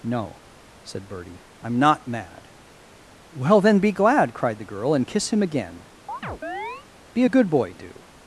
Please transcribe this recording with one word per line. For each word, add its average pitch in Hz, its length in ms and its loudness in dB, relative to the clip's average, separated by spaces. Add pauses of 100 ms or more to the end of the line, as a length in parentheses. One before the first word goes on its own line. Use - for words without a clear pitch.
"No," 117 380 -6 (420)
said 95 240 -12
Bertie, 90 360 -14 (180)
"I'm 117 180 -2
not 147 280 2
mad." 117 420 -12 (800)
"Well, 165 300 4
then, 208 180 6
be 208 120 2
glad!" 196 420 2
cried 113 240 -2
the 107 80 -12
girl, 104 280 -2
and 131 140 0
kiss - 220 -4
him 214 120 0
again. 110 420 -6 (1300)
"Be 247 100 4
a 254 40 6
good 240 240 4
boy 110 240 0
do!" - 320 -18 (220)